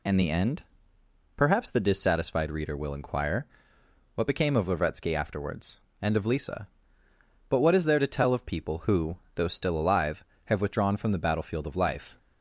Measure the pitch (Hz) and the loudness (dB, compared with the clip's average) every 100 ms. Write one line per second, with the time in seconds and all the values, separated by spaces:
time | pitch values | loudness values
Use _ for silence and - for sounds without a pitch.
0 | 101 95 85 82 110 147 - _ _ _ | 2 2 2 2 0 -2 -10 _ _ _
1 | _ _ _ - 143 208 - 120 98 95 | _ _ _ 0 2 2 0 0 2 2
2 | 95 82 - 82 76 78 76 71 73 71 | 2 2 0 -2 -2 -4 -4 -4 -6 -6
3 | 73 71 73 98 - - _ _ _ _ | -6 -4 -2 -2 -6 -18 _ _ _ _
4 | _ - 113 135 147 135 90 85 85 - | _ -4 -2 0 2 2 2 0 0 0
5 | 82 76 76 76 73 80 - - _ _ | -2 -2 -2 -6 -8 -8 -12 -14 _ _
6 | 104 107 104 139 - - - _ _ _ | 0 0 0 -2 -4 -10 -14 _ _ _
7 | _ _ _ _ _ 131 151 185 156 151 | _ _ _ _ _ 2 4 4 4 2
8 | 139 - 127 123 - 82 - 80 - 95 | 2 2 2 2 -2 -6 -4 -4 2 2
9 | 80 82 _ - 85 - 92 80 80 95 | 2 -6 _ -2 -2 0 -2 0 2 2
10 | 76 78 - _ - 107 98 - 98 104 | 0 -4 -14 _ -2 0 0 0 0 0
11 | 110 95 80 80 - 78 73 78 85 76 | 0 0 0 -2 -4 -6 -4 0 0 -2
12 | - - _ _ | -12 -20 _ _